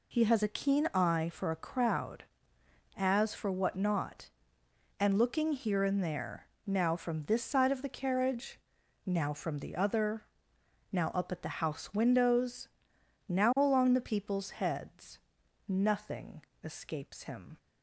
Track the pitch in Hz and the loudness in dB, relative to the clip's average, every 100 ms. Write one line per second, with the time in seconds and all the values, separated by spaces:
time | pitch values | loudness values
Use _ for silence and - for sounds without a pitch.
0 | _ 233 220 226 208 - 277 277 311 190 | _ 2 4 4 2 0 0 2 2 2
1 | 175 165 160 - 180 160 - - 240 156 | 4 2 0 -2 -4 -4 -4 0 2 0
2 | 127 - - _ _ _ _ _ _ - | -4 -12 -18 _ _ _ _ _ _ -2
3 | 190 202 214 - 202 185 190 185 202 208 | 2 2 0 -2 -4 0 -2 0 0 0
4 | 123 - - _ _ _ _ _ _ _ | -4 -10 -20 _ _ _ _ _ _ _
5 | 202 196 240 311 311 269 220 196 196 202 | 2 4 2 2 0 0 0 0 2 0
6 | 175 147 110 - - _ - 190 170 170 | 0 -2 -6 -10 -16 _ -2 0 2 0
7 | - 160 147 226 - 262 262 269 269 - | -2 -4 0 0 2 2 2 0 -4 -4
8 | 269 254 254 233 - - _ _ _ _ | -2 0 0 -2 -8 -16 _ _ _ _
9 | - 175 147 147 165 147 156 - 196 220 | -2 0 0 -4 -4 -4 -6 -2 0 0
10 | 214 220 _ _ _ _ _ _ _ 185 | -2 -4 _ _ _ _ _ _ _ -2
11 | 160 175 - 170 156 - 160 151 - 202 | 0 -2 -4 -6 -6 -2 -2 -4 -6 0
12 | 240 247 247 240 254 - - _ _ _ | 4 4 4 4 0 -8 -18 _ _ _
13 | _ _ - 175 214 262 285 262 254 247 | _ _ -4 2 2 4 4 4 4 2
14 | 247 208 - 196 196 - 185 143 - - | 2 -4 -2 -4 -4 -4 -2 -2 -8 -18
15 | - - _ _ _ _ - 185 208 202 | -20 -20 _ _ _ _ -4 0 2 0
16 | - 120 113 151 - _ 160 - - 147 | -4 -8 -8 -16 -20 _ -12 -12 -8 -8
17 | - - - 120 92 156 _ _ | -8 -12 -10 -10 -12 -20 _ _